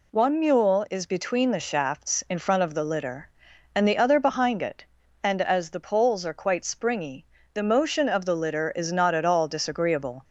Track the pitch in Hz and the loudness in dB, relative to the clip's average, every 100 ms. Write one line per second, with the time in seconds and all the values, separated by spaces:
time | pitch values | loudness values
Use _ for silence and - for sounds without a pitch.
0 | _ 214 254 311 311 254 208 190 214 190 | _ 2 2 2 4 4 4 2 0 -8
1 | 175 180 - 247 254 190 - 147 135 147 | -4 -6 -2 0 0 -2 -2 -2 -2 -4
2 | - 202 - 175 - 190 175 151 151 156 | -4 -6 -4 -4 0 2 2 -2 -4 -4
3 | 139 131 - _ - - _ 202 208 208 | -6 -10 -14 _ -20 -20 _ 0 2 4
4 | 247 294 269 254 247 214 127 - - _ | 4 4 2 0 0 0 -6 -8 -20 _
5 | _ _ 202 190 180 185 165 175 - 208 | _ _ -2 0 0 0 -2 -12 -2 2
6 | 247 202 175 151 196 180 - - 233 233 | 2 0 -6 -4 -2 -2 -4 -4 -4 -2
7 | 151 131 _ _ _ 208 208 262 311 - | -6 -12 _ _ _ -4 2 2 2 0
8 | 269 196 185 165 160 151 160 - 165 180 | 0 0 0 -2 -2 -2 -4 -4 -4 2
9 | 180 165 170 175 156 156 - 147 170 151 | 2 2 2 2 0 -4 -6 -2 0 0
10 | 139 127 _ | -4 -10 _